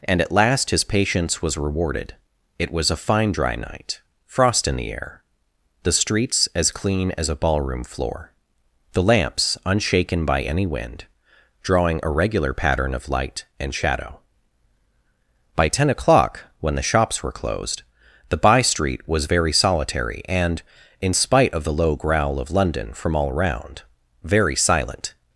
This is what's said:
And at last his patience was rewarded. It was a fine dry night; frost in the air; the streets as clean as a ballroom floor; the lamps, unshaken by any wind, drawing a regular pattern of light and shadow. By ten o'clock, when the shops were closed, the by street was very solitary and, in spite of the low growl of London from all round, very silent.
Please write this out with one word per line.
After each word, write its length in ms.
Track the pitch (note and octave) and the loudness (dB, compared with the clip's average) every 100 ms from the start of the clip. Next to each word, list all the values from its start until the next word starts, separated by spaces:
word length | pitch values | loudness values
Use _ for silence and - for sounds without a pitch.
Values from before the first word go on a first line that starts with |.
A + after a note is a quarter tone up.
And 180 | - F2+ | 0 0
at 100 | E2 | 2
last 400 | F#2+ A2 C3 - | 4 4 2 0
his 120 | E2+ | -2
patience 580 | - G2+ G2 F#2 E2 - | 2 0 2 0 -2 -2
was 160 | D#2+ D2+ | -2 -2
rewarded. 580 | D2 D2+ E2 B1+ - - _ _ _ - | -2 -2 -2 -4 -8 -16 _ _ _ -6
It 140 | F2 | -4
was 200 | E2 D2+ | -2 -2
a 60 | D#2+ | -2
fine 360 | - G#2+ A2 | 0 2 2
dry 220 | E2 B1+ | 0 -2
night; 460 | A#1 - - - - _ _ _ | -2 -10 -14 -12 -12 _ _ _
frost 400 | - B2+ A2+ - | 2 2 2 -2
in 80 | B1+ | -4
the 160 | A1 | -6
air; 300 | A1 - - _ _ _ _ _ _ | -8 -12 -16 _ _ _ _ _ _
the 80 | F2 | -2
streets 560 | - - A2 B2+ - - | 0 0 0 0 -2 -2
as 160 | F2 D#2+ | 0 -2
clean 400 | - G2+ F#2+ F#2 - | -2 -2 0 -2 -2
as 120 | D#2 | -4
a 60 | |
ballroom 480 | D2+ E2 D2+ C2+ B1+ | 0 2 2 0 -6
floor; 480 | A#1 - A#1+ - - _ _ _ _ _ _ | -8 -6 -6 -6 -14 _ _ _ _ _ _
the 100 | F#2+ | 2
lamps, 540 | F#2 A#2 C#2+ - - - | 4 4 2 -2 -2 -2
unshaken 600 | F2+ G2+ - F#2 F2 F2+ | 0 0 2 0 2 0
by 180 | D2+ C#2 | 0 0
any 240 | - E2 G2 | 0 -2 -2
wind, 400 | C2+ A#1 A1+ - _ _ _ _ _ | -4 -6 -14 -20 _ _ _ _ _
drawing 360 | - F2+ E2+ D#2+ | 0 2 2 0
a 100 | D#2+ | 0
regular 420 | D2 G2+ G#2 C#2 | 0 2 0 -2
pattern 420 | C2 D#2 C2 C2 | 0 0 0 -2
of 140 | B1+ - | -4 -2
light 360 | C2 C2+ - - _ | -4 -4 -10 -16 _
and 160 | C2+ | -8
shadow. 460 | C2+ D#2 B1+ - - _ _ _ _ _ _ _ _ _ _ _ _ _ - | -2 -2 -2 -6 -16 _ _ _ _ _ _ _ _ _ _ _ _ _ 0
By 100 | D#2+ | 0
ten 220 | - C#3+ | 2 0
o'clock, 560 | A#2+ - D#3+ A#1+ - - _ | 2 4 4 4 -4 -20 _
when 160 | D#2 C#2 | -2 -2
the 120 | - | 2
shops 360 | A2+ A2 - | 2 2 -2
were 80 | C2 | -8
closed, 500 | - - G1+ - - _ _ _ _ _ | -6 -6 -6 -6 -10 _ _ _ _ _
the 80 | E2 | 4
by 240 | G#2+ B2 | 6 6
street 400 | A#2+ - C#2+ B1+ | 4 0 -2 -4
was 200 | - D#2+ | -2 -2
very 300 | C#2+ F2 E2 | 2 2 2
solitary 720 | - G2 E2+ C#2+ C#2 A#1 - - | 2 2 2 -2 -4 -6 -8 -4
and, 320 | F#2 F2 E2 - - - _ | 0 0 -2 -8 -20 -20 _
in 140 | F#2+ | -2
spite 400 | F2+ - C3 B2 | 0 2 4 4
of 100 | D#2+ | 0
the 80 | D#2 | -2
low 240 | D2+ E2 D2 | 2 2 0
growl 420 | D#2 D#2 D2 C#2 | 0 0 0 -4
of 120 | C#2 | -2
London 420 | F#2 F#2+ C#2 G#1+ | 0 2 -2 -8
from 220 | - F2 | -6 -2
all 180 | D#2 C#2+ | 0 0
round, 480 | C2+ F#2 A#1+ - - - _ _ _ | 0 -2 -4 -10 -18 -20 _ _ _
very 320 | E2 G#2 F2+ | 0 2 2
silent. 600 | C2 - E2 B1 - - _ _ | 0 2 2 0 -8 -14 _ _